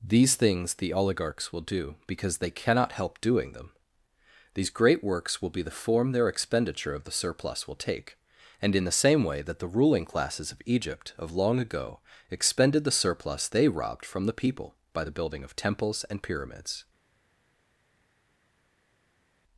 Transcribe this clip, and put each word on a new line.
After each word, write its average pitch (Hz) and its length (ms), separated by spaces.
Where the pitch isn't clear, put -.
"These 117 300
things 90 420
the 87 180
oligarchs 92 600
will 85 80
do 80 340
because 92 320
they 90 100
cannot 120 420
help - 300
doing 107 320
them. - 180
These 95 160
great 120 320
works 92 380
will 90 100
be 92 100
the 82 100
form 120 400
their 120 160
expenditure 90 680
of 73 100
the - 80
surplus - 560
will - 80
take, - 420
and 101 140
in 95 80
the 90 80
same 143 320
way 71 200
that 80 160
the 90 80
ruling 110 380
classes 76 460
of - 140
Egypt - 520
of 82 160
long 104 260
ago 82 400
expended 147 520
the 147 80
surplus 78 560
they 135 220
robbed 65 380
from 95 200
the 113 80
people - 420
by 80 100
the 78 100
building 76 320
of - 140
temples 107 480
and 101 180
pyramids. - 640